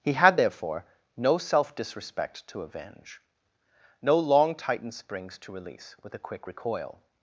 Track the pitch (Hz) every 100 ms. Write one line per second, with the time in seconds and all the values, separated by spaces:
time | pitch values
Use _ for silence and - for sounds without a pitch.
0 | - 135 180 175 113 - 82 78 - _
1 | _ - 127 170 - 151 143 - 113 107
2 | - - 82 - - 101 80 80 82 -
3 | - - _ _ _ _ _ _ _ _
4 | 135 165 156 143 156 160 - 123 117 -
5 | - 98 92 - - 95 87 64 - -
6 | 104 107 - 101 - - 120 101 71 50
7 | _ _